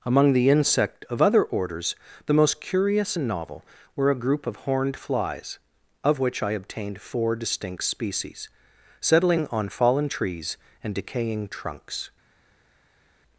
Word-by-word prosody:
Among 140 +3 +5
the 130 +1 +5
insect 145 +1 +3
of - - -3
other - - +7
orders, 85 -2 -3 0.3
the 150 - +2
most 150 0 +5
curious 200 +3 +1
and 155 -7 -2
novel 85 -7 -6 0.3
were 140 0 +3
a - - +3
group 135 +4 -1
of - - -4
horned 135 0 -1
flies, - - -4 0.5
of 150 -1 +4
which 125 -3 -1
I 105 0 0
obtained 100 0 -7
four 115 0 -1
distinct 100 -5 -4
species, - - -3 0.5
settling 165 -2 +4
on 110 -3 -2
fallen 130 +6 +2
trees 85 - -4 0.3
and 105 - -4
decaying 110 +1 -4
trunks. - - -8
125 Hz, 140 wpm, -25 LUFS, 105-145 Hz, 0.5 s, other